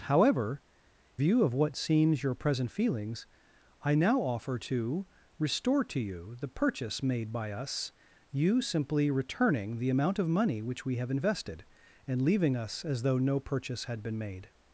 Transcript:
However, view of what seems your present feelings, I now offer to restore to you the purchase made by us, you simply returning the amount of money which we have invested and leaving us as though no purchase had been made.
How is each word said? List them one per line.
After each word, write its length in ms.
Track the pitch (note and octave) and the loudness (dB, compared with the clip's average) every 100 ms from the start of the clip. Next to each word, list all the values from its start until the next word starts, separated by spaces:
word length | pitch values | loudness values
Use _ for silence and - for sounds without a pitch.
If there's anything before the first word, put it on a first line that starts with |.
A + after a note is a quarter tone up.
However, 560 | - C#3+ A#3+ F3 G#2+ C#3 _ _ _ _ _ | 2 4 6 4 -2 -4 _ _ _ _ _
view 280 | - D3 B3 | 0 2 4
of 100 | D#3+ | 4
what 240 | B2 D3+ C3+ | 4 0 0
seems 460 | - D#3 D#3 D3+ | 2 4 4 4
your 120 | C#3 | 0
present 360 | B2+ D3 C3 B2 | 0 0 0 -2
feelings, 540 | - A#3 B2 G#2 A#2 - _ _ _ _ _ | 0 0 0 -4 -8 -12 _ _ _ _ _
I 120 | C#3+ | 0
now 260 | D3 F3+ C4 | 4 4 2
offer 380 | D3 A#2+ - B2 | 0 -2 -4 -6
to 480 | - B2+ A2+ E3 F#3+ _ _ _ | -2 -2 0 -4 -6 _ _ _
restore 460 | D3+ - B3 C#4+ B3+ | -2 0 2 2 0
to 140 | C#3 | -2
you 360 | G#2 F2 F2+ A#2+ | -4 -6 -10 -8
the 80 | C3 | -8
purchase 560 | - C#4+ - A2+ - | -2 -2 0 -6 -2
made 280 | C3+ B2 A2 | -2 -2 -4
by 200 | A2+ A2 | -6 -6
us, 400 | G2+ C#3 - - _ _ _ _ | -6 -6 -8 -10 _ _ _ _
you 300 | C#3 E3 B3 | 0 2 2
simply 480 | - D#3+ C#3 D3+ D3 | 0 -2 0 2 2
returning 680 | C3+ C3 - B3 C3 G2+ A2+ | 0 -2 0 2 2 -2 -2
the 120 | B2+ | 0
amount 300 | C3 D3+ G3+ | 2 2 0
of 80 | E3 | 0
money 340 | E3+ A3 A2 | 2 0 -2
which 240 | A2+ B2+ C3+ | -4 -6 -4
we 100 | B2 | -4
have 160 | B2 | -2
invested 520 | C#3 F3+ G#3 - D#2+ - - - - - | 0 0 -2 -8 -12 -16 -20 -20 -16 -4
and 140 | B2+ | 0
leaving 340 | C3+ G#3 D#3+ B2 | 2 4 2 0
us 280 | A2 - | -4 -8
as 200 | E3 C3 | -4 0
though 140 | C3 C3 | 2 2
no 220 | C3 C#3 | 2 0
purchase 440 | - C3 - B2 | -2 -4 -4 -8
had 180 | - A#2 | -6 -6
been 160 | A2 A2 | -4 -4
made. 320 | G#2 F#2 F#2 _ _ | -6 -8 -14 _ _